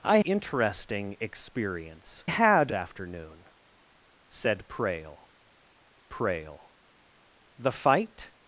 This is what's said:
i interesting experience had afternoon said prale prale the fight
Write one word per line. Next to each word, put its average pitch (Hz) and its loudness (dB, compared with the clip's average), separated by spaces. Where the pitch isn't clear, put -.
i 214 6
interesting 110 0
experience 90 -8
had 175 4
afternoon 87 -8
said - -2
prale 82 -6
prale 80 -4
the 123 0
fight - 2